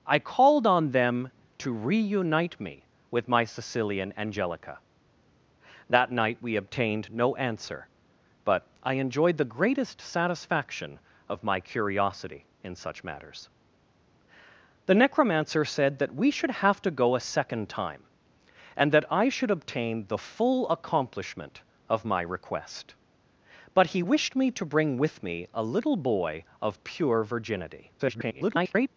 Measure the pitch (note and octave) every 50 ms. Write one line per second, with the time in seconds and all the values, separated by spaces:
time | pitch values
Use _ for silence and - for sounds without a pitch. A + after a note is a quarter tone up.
0 | _ - C#3+ D3 - - - - B3+ C#4+ D4+ D4 A3+ G#3+ F#3 E3+ D#3+ C#3+ B2 B2+
1 | B2 B2 A#2+ B2 B2+ C3 _ _ _ _ _ - - C3+ A#2+ A2 G#2 C3 G3+ A3+
2 | A3 G3 G#3 G3 F3+ D#3+ D#3 D#3+ F3 E3+ - _ G#2 E2+ C#2+ C#2 _ _ _ _
3 | _ _ - A#2+ A#2+ B2+ B2 A#2 A#2 A2 - - A2 - - B2 A2 G#2 G2+ F#2+
4 | F#2+ G2 - - G#2 A2 G2 G#2 F#2+ F2 E2+ D#2+ - D2 C#2 - _ _ _ _
5 | _ _ _ _ _ _ _ _ _ _ _ _ _ - - - - - B2 B2
6 | B2 A#2+ B2+ A#2+ A2 A2 A#2 - A#2+ A#2+ A2 G#2 G2 - - - A#2+ A2 G#2+ A2
7 | G#2 - G#2+ A#2 A#2+ B2+ - - C3+ A#2+ A2 G#2 - - D#2+ C2+ - _ _ _
8 | _ _ _ _ _ _ _ _ _ G#2+ F#2+ F2+ - _ _ _ - C3 C3+ C3+
9 | C3+ C3 A#2+ C#3+ D#3+ F3 E3+ D3 C#3+ A#2+ G#2+ B2 F3 A#3 C#4 C#4 A#3+ - - -
10 | - - - E3+ E3+ F3 F3 - - - F3 D3+ C3+ - - - - D2 C#2+ D2
11 | _ _ _ _ _ - G2+ F#2+ - G#2 F#2+ F#2+ F2+ - - A#2+ G#2 G2+ G2 G2+
12 | G2 G2 F#2+ - - F2+ D#2 C#2+ _ _ _ _ - F#2+ F2+ - - D#2+ D2+ -
13 | - F2 D2+ C#2 E2 D2+ - - - _ _ _ _ _ _ _ _ _ _ _
14 | _ _ _ _ _ _ - - - - - - - _ _ _ _ - F#3+ G#3
15 | B3+ C4+ - - C#4+ G#3+ D#3+ D#3 D#3 - - D#3+ D3 - - - C#3 C#3 C#3+ C3+
16 | C#3+ - - C3+ A3 D4 - - - D4+ G#3+ - G3+ G3+ G3 - - G3 D3+ C3
17 | B2 A#2+ B2+ B2 - - - D#3 C3+ - B2+ A2+ G#2 - - - F#2+ E2 D2 C2
18 | _ _ _ _ _ _ _ _ _ - _ - - - - - C3+ D3+ C#3+ D3+
19 | - - D3+ F3+ A3 C4+ - - C4 G#3 G3+ D#3 - - - C3 A#2 A#2 A2+ A2+
20 | G#2 F#2+ A2 G2+ - - - - A3+ B3+ C4 B3+ A#3 - E3 - - - - D#3
21 | B2+ A#2+ - G2+ F#2 - - F#2 D#2 C#2 _ - _ _ _ _ _ _ A2+ A2
22 | - A2 G2 F2+ F2 E2+ F2+ F2+ - - G2+ D2+ - - - - - - - _
23 | _ _ _ _ _ _ _ _ _ _ - - - - _ F#3 F3+ - - F#3+
24 | F3 F3+ C#4 D4+ - - - C4 C4 B3+ - - F#3+ D3 D3 D#3 D#3 D3+ C3 A#2+
25 | C#3+ D#3 - - - F2+ E2+ E2+ F2 - - A2+ A2 A2 C3 G#3 A#3 D#4 C#4+ F#3+
26 | B2+ C3 A2 F#2+ F2 D#2+ D2+ D#2+ - _ _ _ - G#2+ G2 - _ - - -
27 | E3 C3+ A#2 A2+ A2 G#2+ A#2+ A#2+ A2 A2+ G#2+ F#2 E2+ D#2 D2 C#2+ - - _ _
28 | - C3 - A2+ A#2+ A#2+ - - C#3+ G#3+ - E3+ F3+ - - G3+ C4 - _